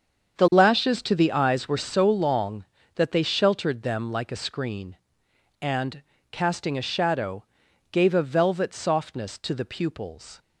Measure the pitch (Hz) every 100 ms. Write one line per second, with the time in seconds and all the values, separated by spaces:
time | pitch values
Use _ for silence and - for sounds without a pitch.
0 | _ _ _ - 180 185 196 233 254 247
1 | - 175 165 135 131 131 - 143 - 196
2 | 190 214 151 127 101 107 - _ _ -
3 | 165 170 156 - 196 202 165 120 123 110
4 | 113 113 120 117 - - 127 101 95 90
5 | _ _ _ _ _ _ 147 131 131 143
6 | _ _ _ - 175 175 165 139 123 -
7 | 170 147 101 98 _ _ _ _ _ 175
8 | 180 175 139 160 180 180 185 - - 156
9 | - 131 104 - - 131 117 - 165 -
10 | 95 80 - - _ _